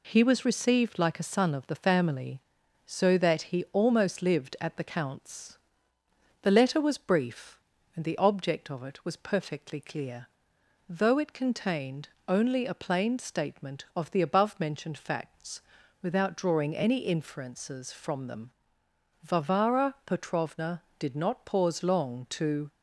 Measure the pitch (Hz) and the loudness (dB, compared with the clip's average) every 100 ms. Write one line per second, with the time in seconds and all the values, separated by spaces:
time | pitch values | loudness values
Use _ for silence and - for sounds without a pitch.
0 | - 220 240 247 254 - - 247 233 - | 4 4 6 4 2 0 2 2 2 2
1 | 165 - 165 - 180 139 - 151 190 180 | 0 0 -6 0 0 0 -6 -2 2 4
2 | 170 135 127 131 _ _ _ _ - - | 2 -2 -6 -10 _ _ _ _ -16 2
3 | 185 185 175 156 - 175 - 196 233 233 | 4 6 4 2 0 -4 0 2 4 4
4 | 190 - 180 165 131 - 165 - 160 180 | 2 0 2 0 0 -8 -8 -6 -6 -4
5 | 139 135 - - - - _ _ _ _ | -4 -8 -14 -16 -16 -20 _ _ _ _
6 | _ _ _ _ 202 202 254 320 294 254 | _ _ _ _ 4 6 6 2 0 -2
7 | - 175 123 - - - _ _ _ - | 0 0 0 -10 -20 -20 _ _ _ -8
8 | 156 - 190 202 180 156 - 135 131 - | -6 2 2 2 -4 -4 -6 -10 -10 -8
9 | 175 - - 202 - 147 - 151 - 156 | -10 -10 -2 -4 -2 -12 -10 -12 -10 -8
10 | 135 120 123 _ _ _ _ _ - 165 | -8 -10 -16 _ _ _ _ _ -16 0
11 | 214 277 302 - 262 233 196 160 131 139 | 2 2 0 -4 -2 -2 -2 -4 -4 -10
12 | - _ - 190 240 254 240 - - 180 | -14 _ 0 2 2 0 -2 -8 -2 0
13 | 214 247 - - 143 - 139 139 - - | 0 -2 -4 -4 -4 -6 -12 -12 -8 -6
14 | 156 196 156 190 208 - 156 151 160 143 | -2 0 2 4 2 0 -4 -4 -8 -10
15 | - 139 - _ - - _ - _ _ | -6 -6 -6 _ -16 -16 _ -20 _ _
16 | 180 185 196 165 185 160 147 156 214 262 | -2 0 0 0 0 2 0 0 0 2
17 | - 165 - - 127 123 - 135 127 - | 0 -2 -2 -12 -12 -12 -12 -12 -12 -10
18 | - 139 127 113 120 _ _ _ _ _ | -6 -6 -6 -10 -14 _ _ _ _ _
19 | _ _ - 175 143 190 220 254 277 - | _ _ -2 0 2 2 4 2 0 -4
20 | - 180 - 175 165 - 160 175 _ _ | -4 -4 -2 -2 -2 -4 -6 -6 _ _
21 | 147 135 180 240 - 196 175 160 175 185 | -6 -2 -2 -2 -2 2 2 2 0 2
22 | 135 120 127 - 151 147 147 _ | 0 -8 -10 -4 -2 -2 -6 _